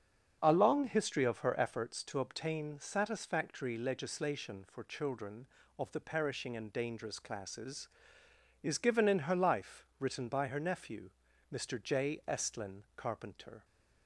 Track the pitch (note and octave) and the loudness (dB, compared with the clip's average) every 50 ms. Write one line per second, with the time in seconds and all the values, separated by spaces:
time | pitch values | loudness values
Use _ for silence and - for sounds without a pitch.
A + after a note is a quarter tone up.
0 | _ _ _ _ _ _ _ _ - D#3 D#3 F3 G3+ A3+ C#4 D4 C#4 A3 - A3+ | _ _ _ _ _ _ _ _ 6 6 8 10 8 8 8 6 2 2 2 0
1 | - - - D3+ C3 A#2+ A#2+ - - B2+ - C#3 B2+ - - B2 A2+ - - - | 0 2 2 2 2 2 2 2 0 0 2 2 0 0 0 -4 -4 -4 -6 -10
2 | - - - C#3 C3 C3 - - - D#3+ D#3+ D#3 D3+ D3+ D3 C#3+ - - - G3+ | -10 -4 -2 -2 -2 -2 -4 -6 -4 -4 -4 -2 -4 -6 -8 -10 -12 -2 0 0
3 | G#3 G#3 - - - - - D#3+ D3+ - - - C#3+ B2+ A#2 A2+ A#2+ C3 B2+ - | 0 0 -2 -6 -4 0 0 0 0 -2 -6 -4 -4 -2 -2 0 0 -2 -2 -2
4 | C#3+ - - - D3 D3 D3 C#3 - - G#2 G2 F#2+ - - - A2 - - - | -4 -8 -4 -2 -2 -2 -2 -4 -6 -8 -10 -10 -12 -12 -12 -12 -12 -10 -6 -4
5 | D3+ C#3+ B2+ G#2 G#2 G2+ G#2 A2+ B2+ _ _ - - _ _ - C3+ - - D#3 | -2 -2 -2 -4 -6 -8 -8 -12 -14 _ _ -20 -20 _ _ -6 -6 -4 -4 -8
6 | - - - D#3+ D#3 C#3+ C3 - - C3+ A#2+ A2+ A2 G#2+ - B2 A#2+ A#2+ A#2 A2 | -6 -2 0 0 0 0 -2 -2 -4 -4 -4 -4 -6 -4 -2 -2 -2 -2 -4 -6
7 | A2+ G#2+ G#2 - - - A2+ G2+ F#2+ - - - A2 C3 D3 - - - _ - | -6 -8 -8 -10 -8 -8 -8 -6 -6 -10 -10 -10 -10 -10 -10 -10 -14 -14 _ -20
8 | - - - - - - - _ _ _ _ _ - - D#3 - - A#3+ A3+ A#3 | -20 -20 -20 -20 -20 -20 -20 _ _ _ _ _ -2 -2 -2 4 4 4 6 8
9 | G#3+ G#3 G3+ F#3 C3 D#3 F#3 F3+ F#3 F3 C3 G2+ F#2+ - - - - _ _ _ | 6 6 6 4 4 2 2 4 6 6 4 4 0 -8 -18 -20 -20 _ _ _
10 | C3+ B2+ - - B2 A2+ B2 C3+ C#3 B2 C3 D3 D3+ F3+ F3+ - - - A#2 G2+ | -2 -2 0 -2 -4 0 0 0 0 0 -2 -2 0 -2 -2 -4 -6 -10 -10 -10
11 | F#2 F#2 _ _ _ _ _ _ _ _ D3+ B2+ - - C3+ A2 - - D3 C3 | -10 -14 _ _ _ _ _ _ _ _ -6 -6 -4 -4 -4 -4 0 2 2 2
12 | C3+ C#3+ D#3 - _ - D3+ - - - - B2 G#2+ G2 F#2+ G2+ G#2 _ _ - | 2 0 -2 -4 _ -4 -2 -2 -2 -4 -2 -4 -6 -6 -6 -12 -16 _ _ -4
13 | - B2 G#2+ - - G#2 - - - - G#2+ G#2+ - _ _ _ _ _ _ _ | -4 -4 -4 -2 -6 -12 -12 -12 -16 -16 -16 -16 -20 _ _ _ _ _ _ _
14 | _ | _